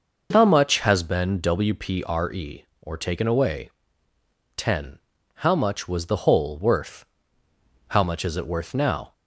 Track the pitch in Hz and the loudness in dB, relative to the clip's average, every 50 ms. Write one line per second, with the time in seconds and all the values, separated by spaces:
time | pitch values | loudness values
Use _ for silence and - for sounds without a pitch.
0 | _ _ _ _ _ _ - 214 226 208 175 143 143 - - - - 110 101 90 | _ _ _ _ _ _ 6 6 6 8 6 6 4 4 0 0 4 4 2 2
1 | 85 80 92 90 90 92 98 92 82 85 85 90 107 104 101 - - - 95 90 | 2 -2 -2 -2 0 0 -2 0 0 0 0 2 0 -2 -2 -4 -4 -4 -4 -4
2 | - - 85 82 87 - - 95 82 73 - - _ _ _ _ - - 80 78 | -4 -4 -4 -2 -4 -4 -6 -8 -10 -10 -12 -16 _ _ _ _ -12 -12 -10 -8
3 | - 90 87 - 113 113 117 131 135 95 76 67 - - _ _ _ _ _ _ | -4 -6 -2 -2 0 0 2 2 2 0 -2 -6 -10 -14 _ _ _ _ _ _
4 | _ _ _ _ _ _ _ _ _ _ _ - - 117 98 76 69 67 69 - | _ _ _ _ _ _ _ _ _ _ _ -6 -2 -2 -2 -2 -4 -10 -16 -20
5 | _ _ _ _ _ _ _ - - 160 185 170 113 101 104 - - - 90 85 | _ _ _ _ _ _ _ -2 0 2 2 2 0 -2 -2 -4 -6 -4 -4 -4
6 | 85 - 107 101 - 160 123 87 73 73 73 78 92 117 110 76 71 - - - | -2 -2 -4 0 4 4 4 4 2 -2 -8 -2 0 0 0 0 -2 -10 -16 -20
7 | - _ _ _ _ _ _ _ _ _ _ _ _ _ _ _ _ _ - 107 | -20 _ _ _ _ _ _ _ _ _ _ _ _ _ _ _ _ _ 0 0
8 | 95 90 82 - - 90 78 90 65 78 85 82 82 - - 127 147 135 85 65 | 2 2 -2 -4 -4 -4 -4 -4 -6 -4 -6 -6 -6 -6 -4 -2 -2 -2 -2 -4
9 | - - _ _ _ | -6 -14 _ _ _